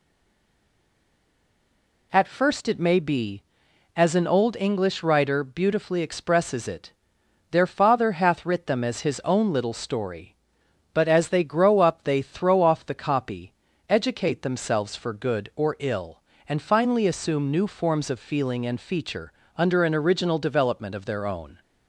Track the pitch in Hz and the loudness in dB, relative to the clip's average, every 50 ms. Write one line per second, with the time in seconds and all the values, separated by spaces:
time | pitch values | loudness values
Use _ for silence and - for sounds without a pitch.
0 | _ _ _ _ _ _ _ _ _ _ _ _ _ _ _ _ _ _ _ _ | _ _ _ _ _ _ _ _ _ _ _ _ _ _ _ _ _ _ _ _
1 | _ _ _ _ _ _ _ _ _ _ _ _ _ _ _ _ _ _ _ _ | _ _ _ _ _ _ _ _ _ _ _ _ _ _ _ _ _ _ _ _
2 | _ _ - 190 185 - - - 262 285 277 - - 233 208 - 170 175 175 185 | _ _ 2 2 2 2 -2 0 0 0 0 -2 -4 -4 -4 0 2 2 2 2
3 | 156 147 147 127 113 104 98 98 _ _ _ _ _ _ _ _ _ _ _ 170 | 2 0 -2 -2 -2 -4 -8 -12 _ _ _ _ _ _ _ _ _ _ _ 2
4 | 170 170 160 180 170 160 160 190 214 240 208 - 190 202 208 190 190 190 - - | 2 4 4 0 2 4 2 2 2 2 0 -2 -2 -2 0 0 0 -2 -2 -2
5 | - 165 156 147 143 135 139 143 143 131 123 165 180 202 208 202 - - 180 175 | 0 2 2 2 2 2 -2 -4 -4 -6 -4 -2 0 0 0 -2 -6 -4 -4 -4
6 | 160 147 - - _ - 170 170 170 - - 120 - 107 90 80 - - _ _ | -4 -6 -8 -10 _ 2 2 2 2 0 -8 -6 -6 -8 -10 -10 -14 -20 _ _
7 | _ _ _ _ _ _ _ _ _ _ - 170 180 175 - - 196 214 240 233 | _ _ _ _ _ _ _ _ _ _ 2 2 2 2 2 4 4 4 6 4
8 | 233 226 185 156 185 180 170 - - 165 180 170 _ - 139 123 120 120 117 - | 2 -2 0 2 2 2 2 0 -2 -4 -4 -4 _ -4 -2 -2 -2 -4 -4 -2
9 | - 151 131 - - 147 180 208 226 208 156 127 120 117 113 - - - 139 117 | -4 -4 -4 -2 -2 0 2 2 2 2 0 0 -2 -2 -6 -8 -8 -6 -4 -4
10 | 104 92 87 82 95 - _ _ _ _ _ _ _ _ _ _ _ _ _ 160 | -4 -6 -8 -12 -16 -20 _ _ _ _ _ _ _ _ _ _ _ _ _ 0
11 | 160 160 160 165 165 - - 180 170 135 143 160 185 202 214 202 175 165 160 _ | 2 4 4 2 2 2 0 0 0 0 0 4 4 4 6 6 4 4 2 _
12 | _ 147 139 139 135 - - - 180 180 185 190 175 165 160 - - - 139 - | _ -2 -2 -2 -2 -6 -8 -2 2 2 4 6 6 4 4 2 -2 -10 -10 -6
13 | - 156 139 131 - - 104 87 87 - _ _ _ _ _ _ _ - 190 226 | -2 -2 -2 -2 -2 -4 -12 -12 -12 -18 _ _ _ _ _ _ _ 0 0 0
14 | - 262 - - 202 170 123 - - 139 127 117 - - 120 107 104 104 - - | 0 -2 -4 -2 -2 -2 -2 -2 -6 -6 -6 -6 -2 -2 -2 -2 -2 -4 -10 -10
15 | - 120 107 107 - 131 117 104 101 - _ - 151 156 - _ 143 135 117 95 | -8 -8 -8 -4 -2 -2 -2 -2 -4 -8 _ -2 -2 -2 -2 _ -4 -4 -4 -4
16 | 87 82 - _ _ _ _ _ _ - 147 151 - - 208 220 240 247 247 233 | -6 -10 -16 _ _ _ _ _ _ -6 -6 -6 0 2 2 2 2 2 0 0
17 | 214 180 160 - - - 156 147 143 139 143 170 208 196 - - - 165 160 151 | 0 0 -2 -2 -4 -2 -2 0 0 0 0 -2 -2 -2 -6 -4 -2 0 0 -2
18 | 143 - 131 110 - - 151 147 139 127 123 123 120 120 123 120 - - 190 165 | -2 -4 -8 -8 -6 -6 -4 -2 -2 -2 -2 -4 -4 -4 -6 -6 -6 -6 -6 -6
19 | 135 - - 90 82 80 _ _ _ _ _ - 170 180 180 180 170 160 156 151 | -6 -6 -12 -12 -12 -14 _ _ _ _ _ -2 0 2 2 2 2 2 0 0
20 | 147 170 185 175 180 175 160 156 151 156 127 151 135 123 117 - 110 98 101 104 | 2 2 0 2 0 -2 -2 0 -2 0 2 2 2 2 0 -4 -6 -8 -8 -8
21 | 98 113 107 104 101 101 95 85 80 73 - - _ _ _ _ _ | -6 -6 -6 -4 -4 -4 -6 -6 -8 -14 -20 -20 _ _ _ _ _